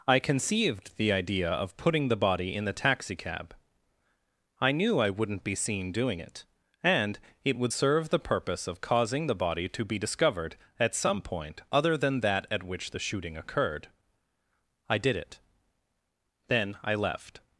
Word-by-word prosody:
I 130 -1 +8
conceived 150 - +1
the 110 -1 +3
idea 95 -2 +1
of 95 +2 -3
putting 160 -5 +2
the 115 - +3
body 95 -2 +1
in 105 0 -3
the 100 - -1
taxicab - - -1 1.1
I 130 - +5
knew 210 +10 +3
I 100 - +4
wouldn't 105 -1 -3
be 100 -2 -2
seen 95 -2 -2
doing 115 -4 -1
it, 80 - -13 0.4
and 105 -1 +4 0.3
it 135 -3 +2
would 125 -2 0
serve 145 +7 +3
the 175 +2 +3
purpose - - -2
of 90 -1 -7
causing 120 - +1
the - - +1
body 85 -1 -1
to 115 - -4
be 110 0 -3
discovered 80 -4 0 0.2
at - - +3
some - - +2
point 75 -3 -9
other 160 +4 +4
than 140 -4 +1
that 100 -3 +1
at 105 -3 -1
which 90 -1 -7
the - - -6
shooting 85 -6 -5
occurred. 80 - -2 1.0
"I - - +3
did - - +2
it. - - -9 1.1
Then 105 -4 +1
I 105 - 0
left. 105 -1 -4
105 Hz, 165 wpm, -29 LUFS, 95-130 Hz, 1.1 s, I